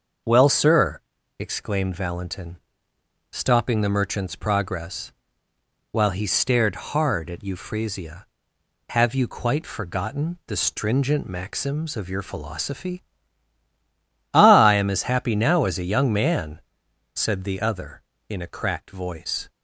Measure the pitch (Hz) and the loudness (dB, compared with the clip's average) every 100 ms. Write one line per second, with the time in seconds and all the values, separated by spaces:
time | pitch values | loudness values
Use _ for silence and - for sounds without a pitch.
0 | _ _ - 117 139 - 147 165 85 78 | _ _ 4 6 6 6 4 4 2 -2
1 | _ _ _ _ - - - 98 95 87 | _ _ _ _ -10 -8 -4 -2 -2 -2
2 | 90 87 87 - 85 85 _ _ _ _ | -4 -4 -6 -8 -10 -14 _ _ _ _
3 | _ _ _ - - 120 - 110 104 101 | _ _ _ -6 2 2 2 0 2 0
4 | 98 107 95 - 110 101 98 87 82 - | -2 -4 -6 -6 -2 0 0 -6 -8 -12
5 | - _ _ _ _ _ _ _ _ 110 | -14 _ _ _ _ _ _ _ _ 0
6 | 104 92 104 - - 123 107 - - 147 | 0 0 -2 -2 0 2 2 -2 -4 -2
7 | 151 92 82 87 98 92 - 110 113 - | 0 -2 -4 -8 -6 -8 -6 -4 -4 -6
8 | 82 82 - _ _ _ _ _ - 120 | -10 -12 -18 _ _ _ _ _ -4 0
9 | 120 131 123 - 120 143 - - 90 92 | 2 2 -2 -2 -2 -2 -4 -10 -4 -4
10 | 101 143 160 175 - 101 - - 107 131 | -4 -4 -4 -6 -6 -4 -4 -2 0 0
11 | 131 147 117 90 92 - 139 147 160 113 | 2 -2 -2 -8 -8 -6 -4 -4 -6 -6
12 | 90 92 - 87 76 - - 139 185 180 | -4 -6 -4 -8 -8 -8 -6 -6 -6 -8
13 | _ _ _ _ _ _ _ _ _ _ | _ _ _ _ _ _ _ _ _ _
14 | _ _ _ 147 208 185 107 104 98 95 | _ _ _ 8 10 10 8 6 2 0
15 | - 127 127 104 123 175 104 85 90 110 | 0 -2 0 2 2 2 0 -2 0 2
16 | 135 104 135 151 78 80 _ _ _ _ | 2 2 2 0 -4 -12 _ _ _ _
17 | _ - - 98 95 95 110 92 73 - | _ -6 -2 -2 -2 -2 -2 -2 -8 -14
18 | _ _ _ 98 87 - 101 87 - 95 | _ _ _ -8 -6 -4 -4 -4 -8 -8
19 | 90 85 - - - _ | -6 -6 -8 -8 -10 _